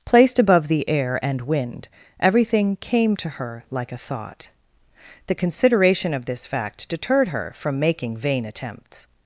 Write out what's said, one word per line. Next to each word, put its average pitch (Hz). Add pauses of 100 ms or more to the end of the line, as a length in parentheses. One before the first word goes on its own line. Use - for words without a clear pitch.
Placed 247
above 185
the 151
air 127
and 135
wind, 123 (320)
everything 202
came 226
to -
her 117
like 127
a 123
thought. 110 (760)
The 190
consideration 185
of 127
this 123
fact -
deterred 254
her 104
from 139
making 139
vain 127
attempts. - (180)